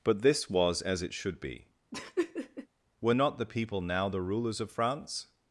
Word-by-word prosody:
But 110 -3 +3
this 145 +4 +5
was 90 -2 +4
as 95 -2 -1
it 90 - -5
should - - -4
be: - - -10 1.3
were 115 +1 +5
not 140 +3 +4
the 115 - -2
people 110 -3 -3
now 90 +2 +1
the 95 -1 -2
rulers 110 +5 -1
of 110 -1 -5
France? 115 +5 -1
110 Hz, 175 wpm, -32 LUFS, 95-115 Hz, 1.3 s, this